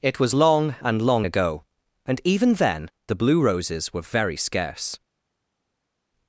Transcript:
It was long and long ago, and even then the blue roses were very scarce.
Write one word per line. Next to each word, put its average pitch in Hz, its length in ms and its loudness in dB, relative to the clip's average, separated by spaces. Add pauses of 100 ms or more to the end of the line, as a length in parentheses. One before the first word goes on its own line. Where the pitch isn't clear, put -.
It 131 180 -2
was 123 140 2
long 151 480 4
and 113 220 0
long 117 240 2
ago, 85 400 -2 (420)
and 131 200 -2
even 208 300 2
then 87 340 -2 (180)
the 110 80 -2
blue 131 260 2
roses 90 520 -2
were 87 80 -4
very 98 340 -2
scarce. - 640 -6 (1300)